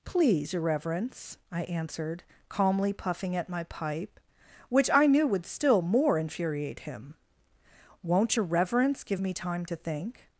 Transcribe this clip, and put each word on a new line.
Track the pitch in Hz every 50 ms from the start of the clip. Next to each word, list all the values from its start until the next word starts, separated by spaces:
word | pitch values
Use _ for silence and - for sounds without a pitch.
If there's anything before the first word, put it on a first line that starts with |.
| _
"Please | - - 359 339 254 190 151 147 - -
your | 175
Reverence," | 160 165 156 147 - 165 165 180 220 262 - - - - - _ _ _
I | 180 170 170
answered, | - 175 170 160 156 - - 156 156 165 175 - _ _ _ _ _
calmly | - - 196 190 190 196 196 202 196
puffing | - - 190 170 - - 180 180
at | 180 - -
my | 175 175 170
pipe, | _ - - 165 151 151 160 196 - _ - _ _ _ _ _ - - - - _
which | 240 269 262 -
I | - 277 302
knew | 294 269 294 311
would | 269 208 185 175
still | - - - 294 294 233 185
more | 170 175 196 254 311 302 180
infuriate | 156 160 156 - - 170 160 151 147 147 139 131 -
him: | - 151 131 104 131 143 151 _ _ _ _ _ _ _ _ _ _ _ _ - - - - _ -
"won't | 165 170 185 226 226 -
your | 240 202
Reverence | 165 165 170 180 175 240 240 254 277 277 - -
give | - 196 180
me | 190 190 180
time | - - 180 175 175 175
to | - 170
think? | 160 _ 170 156 147 165 233 - - - _ _